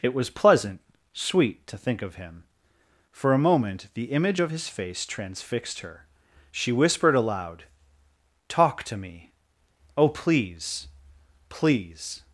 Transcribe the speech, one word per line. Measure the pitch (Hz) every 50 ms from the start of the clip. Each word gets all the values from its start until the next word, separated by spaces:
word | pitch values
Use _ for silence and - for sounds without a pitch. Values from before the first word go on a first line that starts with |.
It | - 123 127
was | 135 123 -
pleasant, | - - - 208 185 - - 101 95 - _ _ _ _ _ _ _
sweet | - - - - 185 151 107 87 _ _
to | - -
think | 98 - 131 120 101
of | - 95 87
him. | - 92 85 82 85 - _ _ _ _ _ _ _ _ _ _ _ _ _
For | _ - - 135 135
a |
moment | 135 147 170 180 143 113 101 95 95 - - _
the | - 120
image | - 139 147 170 202 190 180
of | 175 160
his | 160 160 - -
face | - - 95 90 87 - -
transfixed | - - - 101 95 95 - - - 123 117 - - - -
her. | - 87 82 - - _ _ _ _ _ _ - _ _
She | - - - 127
whispered | 120 123 147 170 - - - 165 135
aloud, | 131 113 113 104 95 90 85 85 85 - _ _ _ _ _ _ _ _ _ _ _ _ _ _ _ _ _
"Talk | - 165 170 151 127 - -
to | - 117
me. | 101 95 90 85 85 - _ _ _ _ _ _ _ _ _ _ _ _ _ _
Oh, | - 151 147
please... | 151 - - 170 165 139 107 92 85 82 - - - - - - - - - - - - _ _ _ _ _ _
please...." | - - - 156 147 113 92 85 80 - - - - - _ _